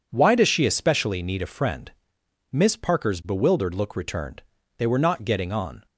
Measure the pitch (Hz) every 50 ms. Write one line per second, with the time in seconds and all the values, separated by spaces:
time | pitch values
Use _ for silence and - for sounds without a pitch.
0 | _ _ - 117 143 196 240 240 214 - - - 143 104 - - - 165 147 -
1 | - 110 98 90 87 90 95 95 90 - - - 143 117 76 62 62 - - _
2 | _ _ _ _ _ _ _ _ _ _ - 135 185 220 - - - - 175 151
3 | - 110 95 85 - 90 101 95 113 165 190 139 95 87 87 95 104 - - 95
4 | 87 - - 87 73 67 - - - _ _ _ _ _ _ _ 120 117 120 131
5 | 151 170 180 - 107 117 107 92 92 87 104 110 95 80 60 76 _ _ _